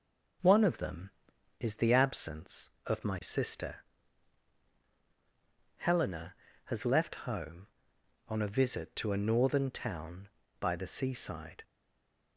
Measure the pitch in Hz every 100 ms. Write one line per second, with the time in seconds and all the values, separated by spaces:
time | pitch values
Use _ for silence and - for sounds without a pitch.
0 | _ _ _ _ 175 214 208 - 78 80
1 | 95 _ _ _ _ _ 117 - 117 123
2 | 135 - - 78 - - - _ - 110
3 | 104 95 - - 85 - 73 76 _ _
4 | _ _ _ _ _ _ _ _ _ _
5 | _ _ _ _ _ _ _ _ - 175
6 | 127 82 85 - - - - 117 120 139
7 | - - - 104 76 87 98 _ _ _
8 | _ _ - 110 104 110 131 - 82 -
9 | 110 101 104 117 127 139 135 - 120 85
10 | 80 90 98 _ _ _ 95 87 92 -
11 | 135 127 - 80 78 - - _ _ _
12 | _ _ _